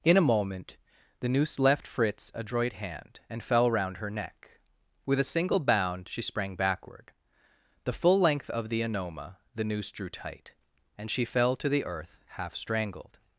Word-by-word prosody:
In 170 Hz, +3 st, +7 dB
a 180 Hz, -6 st, +6 dB
moment 100 Hz, -5 st, -1 dB, 0.4 s
the 125 Hz, -, -2 dB
noose 140 Hz, +3 st, +2 dB
left 135 Hz, +2 st, +4 dB
Fritz's 110 Hz, -4 st, 0 dB
adroit 120 Hz, +2 st, -2 dB
hand 95 Hz, -7 st, -10 dB
and 115 Hz, 0 st, -9 dB
fell 120 Hz, 0 st, +4 dB
round 95 Hz, -5 st, -1 dB
her 105 Hz, +2 st, -6 dB
neck; 105 Hz, -1 st, -10 dB, 0.4 s
with 135 Hz, 0 st, +2 dB
a 135 Hz, -, +7 dB
single 180 Hz, +3 st, +5 dB
bound 90 Hz, -, +1 dB
she 115 Hz, -, -6 dB
sprang 95 Hz, -4 st, -3 dB
backward 95 Hz, 0 st, -3 dB, 0.7 s
the -, -, -2 dB
full 180 Hz, +3 st, +4 dB
length 155 Hz, -7 st, +3 dB
of 115 Hz, -1 st, -4 dB
the 115 Hz, -1 st, 0 dB
anoma, 90 Hz, -7 st, -5 dB, 0.2 s
the 110 Hz, -, -3 dB
noose 105 Hz, -1 st, -1 dB
drew 100 Hz, -3 st, -8 dB
tight, -, -, -12 dB, 0.4 s
and 105 Hz, +1 st, -8 dB
she 120 Hz, +1 st, 0 dB
fell 125 Hz, +2 st, +2 dB
to 135 Hz, +3 st, -2 dB
the 145 Hz, 0 st, +1 dB
earth 85 Hz, -1 st, -9 dB
half -, -, -8 dB
strangled. 110 Hz, -3 st, -4 dB
110 Hz, 175 wpm, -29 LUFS, 95-130 Hz, 0.7 s, In